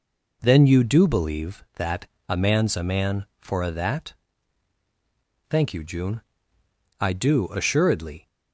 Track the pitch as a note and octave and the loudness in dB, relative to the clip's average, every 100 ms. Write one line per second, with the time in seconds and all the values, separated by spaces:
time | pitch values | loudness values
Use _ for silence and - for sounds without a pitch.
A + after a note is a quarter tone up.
0 | _ _ _ _ B2 C#3 C#3+ C3 A#2 D3 | _ _ _ _ 4 6 8 6 4 4
1 | F#3 G#2 D#2 D2+ E2 - - - E2+ F2+ | 4 0 -2 -6 -8 -12 -20 -8 -6 -6
2 | - _ - F2+ G2 G#2+ A2 F2+ F2+ F#2+ | -10 _ -6 -2 2 2 0 -2 -2 -2
3 | G2 G2 G2+ _ - F#2 F2+ D#2+ F#2 D3 | -2 -4 -8 _ -6 -4 -4 -4 -4 -6
4 | - _ _ _ _ _ _ _ _ _ | -10 _ _ _ _ _ _ _ _ _
5 | _ _ _ _ _ D#3 D3+ F2 D#2 E2+ | _ _ _ _ _ -2 -2 -4 -8 -6
6 | F#2 A2+ _ _ _ _ _ _ _ _ | -6 -6 _ _ _ _ _ _ _ _
7 | G2+ F#2 C3 D3 F2+ G2 - D3 F3+ F#2+ | -4 -2 0 0 -2 -4 -2 0 0 -2
8 | D#2+ D2+ _ _ _ | -6 -14 _ _ _